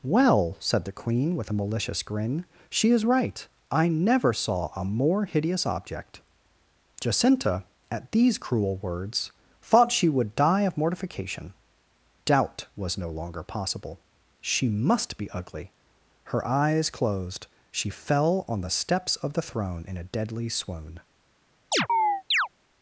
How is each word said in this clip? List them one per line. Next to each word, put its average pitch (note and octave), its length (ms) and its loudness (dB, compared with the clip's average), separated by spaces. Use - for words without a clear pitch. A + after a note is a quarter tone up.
"Well," C3 560 4
said - 260 0
the G2 60 -6
queen, B2+ 440 0
with B2 160 -4
a G#2 80 0
malicious G#2 420 -2
grin, C3+ 440 -4
"she - 200 2
is A#3 160 4
right. B3 420 0
I D#3+ 180 4
never E3 460 4
saw F#2 420 0
a F#2 80 -4
more C#3 420 2
hideous E3 420 -2
object." - 540 -6
Jacinta, A#2+ 680 2
at - 200 -8
these A#3 260 4
cruel G2 400 0
words, F#2 520 -4
thought A#3 320 6
she - 160 2
would B2 280 0
die E3+ 260 4
of F#3+ 160 0
mortification. D#3+ 760 -4
Doubt - 420 2
was F#2+ 220 -4
no F2 120 -6
longer E2 320 -6
possible, - 580 -6
she - 300 0
must A#2+ 480 2
be G2+ 140 -6
ugly. F2+ 400 -8
Her - 220 -2
eyes D3+ 440 2
closed, F#2+ 580 -2
she - 180 -4
fell D#3 560 0
on A2 140 -2
the F2+ 100 -4
steps - 460 0
of D3 180 -6
the E3 80 0
throne F2+ 460 -4
in F#2 80 -8
a F2 80 -6
deadly A2 460 -4
swoon. D#2+ 500 -6